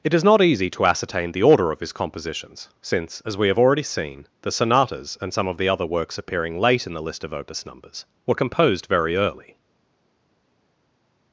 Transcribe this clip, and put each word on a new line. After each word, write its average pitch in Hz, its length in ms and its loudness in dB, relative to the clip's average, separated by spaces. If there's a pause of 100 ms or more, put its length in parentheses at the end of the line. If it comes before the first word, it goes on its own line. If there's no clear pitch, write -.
It 160 120 0
is 160 80 2
not 208 180 6
easy 107 300 2
to 95 160 2
ascertain 87 440 -2
the 92 120 -2
order 110 280 6
of 73 80 -6
his 82 120 -10
compositions, - 760 -10 (120)
since, - 440 -4
as 107 100 -6
we 101 140 2
have 95 80 2
already 135 260 4
seen, 71 440 -8 (160)
the 98 80 -4
sonatas 117 680 0
and 92 140 -8
some 95 160 -2
of 85 80 -6
the 95 100 0
other 92 180 0
works 82 320 -4
appearing 82 400 -6
late 120 300 2
in 85 60 -8
the 78 80 -6
list 80 240 -8
of 78 80 -10
opus - 320 -10
numbers - 400 -18 (200)
were 123 100 2
composed 123 500 0
very 85 320 0
early. 90 400 -4 (1700)